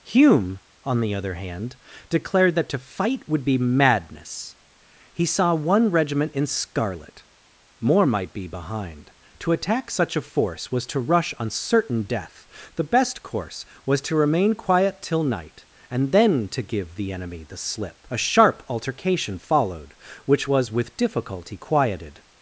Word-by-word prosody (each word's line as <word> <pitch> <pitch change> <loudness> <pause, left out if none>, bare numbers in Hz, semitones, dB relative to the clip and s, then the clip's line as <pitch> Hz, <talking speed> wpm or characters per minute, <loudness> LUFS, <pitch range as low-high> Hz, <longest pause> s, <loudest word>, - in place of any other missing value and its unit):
Hume, 105 - +5 0.2
on 130 -3 0
the 110 -3 -1
other 100 -2 -5
hand, 95 +7 -8 0.3
declared 185 +1 +3
that 165 - 0
to 140 - -4
fight 195 - -3
would 155 -4 -1
be 135 -2 +3
madness. 125 -7 +1 0.6
He 170 - 0
saw 170 +1 +3
one 195 +8 +3
regiment 150 -2 +1
in 140 +1 -1
scarlet. 95 - -4 0.6
More - - +4
might - - -1
be 95 - -8
behind. 90 -2 -10 0.3
To 170 - -2
attack 215 +10 -1
such - - 0
a - - 0
force - - -3
was 125 -1 -2
to 135 - -3
rush 170 +6 +2
on 115 -2 -3
certain 120 - +1
death 100 - -7 0.3
The 165 - -1
best 250 - +1
course - - -8 0.2
was 140 +1 +3
to 160 - -3
remain 160 +8 +4
quiet 195 -3 +1
till 160 -1 -1
night, 110 - -5 0.2
and 135 +2 -1
then 195 - +5
to - - -4
give 100 -8 -6
the 95 0 -5
enemy 90 -3 -9
the - - -16
slip. - - -6
A - - -4
sharp - - +5
altercation 130 - -2
followed, 90 - -1 0.3
which 140 0 +2
was 130 -5 +1
with 120 +1 -3
difficulty 100 - -4
quieted 100 - -1
135 Hz, 160 wpm, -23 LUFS, 100-170 Hz, 0.6 s, Hume